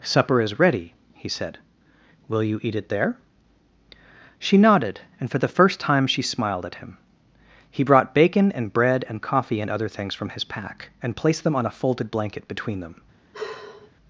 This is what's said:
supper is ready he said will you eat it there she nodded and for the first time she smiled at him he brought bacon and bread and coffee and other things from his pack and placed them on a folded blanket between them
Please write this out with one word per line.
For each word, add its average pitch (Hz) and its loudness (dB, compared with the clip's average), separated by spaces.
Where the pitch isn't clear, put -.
supper 127 2
is 107 -4
ready 131 0
he - -12
said - -10
will 110 -2
you 107 -2
eat 110 -4
it 101 -6
there 110 0
she - 4
nodded 196 4
and 127 -6
for - -4
the 127 0
first 185 4
time 139 2
she 127 -2
smiled 98 -4
at 87 -12
him - -18
he - -2
brought 131 4
bacon 185 4
and 117 -6
bread 127 2
and 110 -8
coffee 120 -2
and 104 -6
other 104 -4
things 101 -8
from 104 -8
his - -10
pack - -12
and 120 -6
placed 156 -2
them 160 0
on 123 0
a 107 -2
folded 123 -4
blanket 107 -6
between 101 -8
them 85 -14